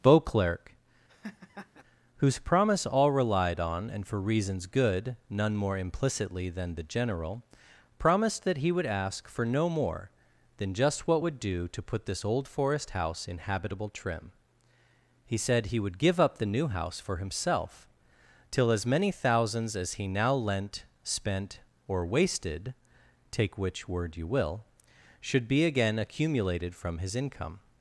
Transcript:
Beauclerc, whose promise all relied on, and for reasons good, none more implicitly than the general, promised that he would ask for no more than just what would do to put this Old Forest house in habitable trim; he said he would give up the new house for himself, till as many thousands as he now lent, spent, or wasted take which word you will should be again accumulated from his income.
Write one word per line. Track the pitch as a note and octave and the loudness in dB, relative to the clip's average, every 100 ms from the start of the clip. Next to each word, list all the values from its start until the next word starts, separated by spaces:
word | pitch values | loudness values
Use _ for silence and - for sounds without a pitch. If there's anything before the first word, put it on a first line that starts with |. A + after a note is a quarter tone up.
Beauclerc, | B2+ D#3 - A2 F2+ E2+ - _ _ _ _ - G#3 - - - - - - _ _ - | 10 8 6 2 2 0 -8 _ _ _ _ -18 -18 -18 -20 -20 -20 -20 -20 _ _ 0
whose | C#3 - | 2 2
promise | - F3 G#3+ G3 - | 2 4 4 2 2
all | C3+ C#3+ | 4 4
relied | C#3 A#2+ G2 F2+ F2 | 4 4 4 2 0
on, | E2+ E2+ A2 | -2 -2 -4
and | G2+ G2 | -8 -4
for | G#2 | -2
reasons | G2 A2+ G2 F#2+ F2+ | 2 2 0 -4 -2
good, | C3+ A#2+ F#2 A#2+ A#2+ _ | 2 2 2 -4 -12 _
none | G#2 G#2+ G#2 | -2 0 0
more | G2 F#2+ | 0 0
implicitly | F#2 - C3+ - G2 F2+ F#2 | -4 -2 -2 -2 -4 -4 -4
than | F2 F2 | -4 -6
the | E2 | -6
general, | D#2 A#2 A#2+ F2 D#2+ A2+ - - - - _ _ | -6 -2 -2 -2 -4 -8 -14 -20 -20 -20 _ _
promised | D#3+ F#3+ A3 - | 2 4 2 0
that | F#3 D#3 | -2 0
he | D#3 | 0
would | F3 C#3+ | 0 0
ask | G2+ F#2+ - - | 0 -2 -6 -10
for | - A#2 | -4 0
no | C3+ E3+ | 2 0
more | E3 G#2+ D#2+ - _ _ _ _ - | 0 -2 -2 -10 _ _ _ _ -6
than | G2 | -4
just | F#2+ C#3 - - | 2 2 2 0
what | E3 | 2
would | E3+ C#3 | 2 -2
do | G#2 F2 F2 | -2 -2 -4
to | - | -6
put | - A2+ - | -6 -6 -4
this | F#2+ | -4
Old | G2+ B2 C#3 | -2 -2 -2
Forest | - C#3 D3 - | -2 0 0 -4
house | F#2+ E2 E2 - | -2 -2 -4 -8
in | E2+ | -8
habitable | - F#2+ F2+ F#2+ G#2 | -4 -4 -4 -6 -8
trim; | - F#2+ D#2+ - _ _ _ _ _ _ _ _ _ | -6 -6 -6 -10 _ _ _ _ _ _ _ _ _
he | _ A2+ | _ -4
said | - A#2+ G2+ | 2 0 2
he | A#2 | -2
would | G2+ F2+ | -2 2
give | D#3+ F3 | 2 4
up | D3+ - | 2 2
the | G#2 | -2
new | A2 D#3+ | 0 0
house | F#2 E2 - | -2 -4 -6
for | - F2 | -6 -6
himself, | G2 - F3 C3+ - - - _ _ _ - - _ | -4 -4 -2 -2 -4 -14 -20 _ _ _ -20 -20 _
till | - A#2 | 2 4
as | A2 A2+ | 2 2
many | C#3+ G3+ | 2 2
thousands | - B2+ A#2 A2+ A#2 A2+ G#2 | 0 2 2 2 -2 -4 -4
as | F2+ | -6
he | - G2 | -6 -2
now | F#2+ A#2 | 0 2
lent, | C#3 G#2+ G2 G2+ - - _ | 2 0 -2 -4 -12 -18 _
spent, | - - G#2+ F#2+ G2 - - _ - | -8 -4 -2 -2 -4 -12 -20 _ -4
or | F#2+ E2+ | -2 0
wasted | B2 F#3 - E2+ D#2 A2+ - _ - - _ _ | 2 2 0 -6 -8 -10 -14 _ -20 -20 _ _
take | - G#2 - | 0 0 0
which | F#2+ - - | -4 -4 -6
word | F2+ F2 D#2+ | -4 -4 -6
you | E2 | -2
will | C3+ D#2+ G2 - _ _ - - - | 0 0 -4 -12 _ _ -20 -20 -14
should | - C3+ A2+ | -2 0 2
be | C3+ E3 | 2 2
again | C3 A2 A2 | 2 2 2
accumulated | G#2 - D#3 C#3 F#2+ F2 F2 | -4 -2 0 2 2 0 -4
from | F2 F2+ E2 | -6 -6 -4
his | F#2 | -4
income. | A#2+ C#3 - D#2+ F#2+ _ _ | -4 -6 -8 -12 -12 _ _